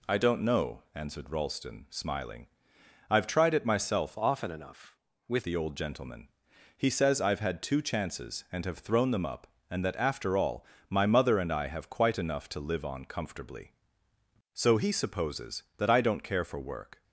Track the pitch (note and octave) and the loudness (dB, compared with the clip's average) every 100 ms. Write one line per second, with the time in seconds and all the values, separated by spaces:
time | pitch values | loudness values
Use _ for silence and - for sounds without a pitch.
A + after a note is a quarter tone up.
0 | - G2+ A#2+ A#2 A2 A#2 B1+ A1 _ D#2 | 0 4 4 4 2 2 0 -6 _ -8
1 | D2 D2 C#2 D#2 C#2+ - C2 A1 C#2 - | -8 -8 -6 -4 -4 -6 -12 -14 -14 -8
2 | E2 C#2 A#1+ A1+ - _ _ _ - _ | -6 -4 -6 -12 -18 _ _ _ -20 _
3 | _ G#2+ - - E3 D#3 A#2 G#2 - G2+ | _ 2 4 2 4 2 2 0 2 0
4 | D#2 - A2+ C#3 F#2+ D#2+ C#2+ - - _ | 0 0 0 0 -4 -8 -12 -18 -20 _
5 | _ _ - B2 F2+ E2+ D#2+ D2 D2+ C#2 | _ _ -4 -2 0 -2 -2 -4 -6 -6
6 | B1+ A#1 - _ _ _ - _ C3+ - | -12 -14 -20 _ _ _ -20 _ -2 4
7 | C#3 C3+ G2 G2+ G#2 F2 - D3 D3 A2 | 2 4 2 2 0 -2 0 0 0 -2
8 | F#2 - A#1+ - - F2+ F2+ E2+ - A2+ | -2 -6 -10 -10 -8 -4 -4 -6 0 2
9 | B2+ G#2+ D#2 B1 - _ _ F#2 F#2 - | 4 0 -2 -6 -14 _ _ -2 -2 0
10 | B2+ - F#2+ F#2+ D#2 A#1 - - _ G2 | -2 0 0 2 2 -2 -12 -20 _ 2
11 | G2+ A#2+ B2+ G#2 F2 D#2 C#2 D#2+ - - | 6 6 6 4 2 -2 -2 -6 -10 2
12 | A#2 G#2+ E2 D2 - D#2 D2 E2 C#2+ C2+ | 2 2 -2 -4 -6 -8 -2 -2 -2 -8
13 | C2 - D#2 - B1 A#1+ - _ _ _ | -8 -8 -8 -10 -12 -14 -16 _ _ _
14 | _ _ _ _ _ - A#2+ A2 G3+ - | _ _ _ _ _ 0 4 4 2 -2
15 | B2 G2+ D#2 C#2 A#1 - _ _ G#2+ A#2+ | -4 -2 -4 -4 -10 -14 _ _ 4 4
16 | A#2 F#2 - F#2+ E2 D2 C2+ A#1+ G1+ - | 4 -2 -2 -4 -2 -8 -8 -10 -12 -20
17 | _ | _